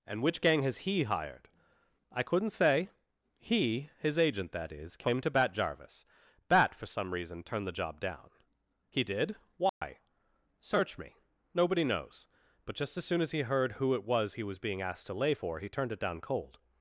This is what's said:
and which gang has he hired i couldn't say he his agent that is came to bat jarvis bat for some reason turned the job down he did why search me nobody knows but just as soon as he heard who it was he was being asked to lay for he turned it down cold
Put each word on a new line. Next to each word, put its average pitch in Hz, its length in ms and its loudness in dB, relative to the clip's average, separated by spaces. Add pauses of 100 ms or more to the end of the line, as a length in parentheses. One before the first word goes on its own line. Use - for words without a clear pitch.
and 107 180 -4
which 165 180 2
gang 160 220 6
has 135 160 0
he 190 240 0
hired 78 460 -2 (600)
i 123 120 -2
couldn't 196 260 2
say 160 400 4 (480)
he 143 520 0 (100)
his 151 180 -2
agent 113 360 2
that 82 180 -6
is 76 240 -10
came 123 240 0
to 151 120 -2
bat 127 220 4
jarvis 78 520 -4 (420)
bat 175 260 6
for - 140 -12
some 92 260 -4
reason 85 300 -6
turned 104 240 -4
the 87 100 -4
job 80 220 -6
down 90 320 -6 (580)
he 131 140 0
did 117 320 -2 (220)
why - 420 -4 (600)
search - 380 0
me 71 180 -12 (360)
nobody 175 300 4
knows 92 460 -2 (360)
but - 120 -8
just - 200 -4
as 175 60 -4
soon 170 180 2
as 156 120 0
he 156 80 0
heard 131 320 0
who 131 200 2
it 104 120 0
was 110 300 2
he 117 80 -4
was 98 140 -4
being 95 240 -4
asked 92 260 -6
to 101 60 -8
lay 135 220 0
for 82 260 -4
he 101 100 -8
turned 131 220 -4
it 107 100 -6
down 85 200 -2
cold - 380 -6 (220)